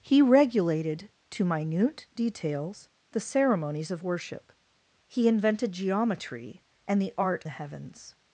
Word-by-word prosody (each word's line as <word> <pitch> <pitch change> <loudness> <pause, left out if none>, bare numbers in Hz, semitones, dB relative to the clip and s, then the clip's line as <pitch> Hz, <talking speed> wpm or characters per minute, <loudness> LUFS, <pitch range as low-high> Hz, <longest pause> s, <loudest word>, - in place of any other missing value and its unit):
He 280 0 +6
regulated, 200 - +4 0.2
to 205 - -1
minute 170 - -1
details, 175 - -5 0.2
the 225 - -2
ceremonies 190 - 0
of 180 -1 -6
worship. 180 -2 -7 0.6
He 235 -2 +2
invented 215 0 +2
geometry 190 - -3 0.3
and 200 0 +2
the 195 - -4
art 185 -4 -1
the 160 - -10
heavens. 145 - -13
190 Hz, 120 wpm, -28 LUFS, 160-230 Hz, 0.6 s, He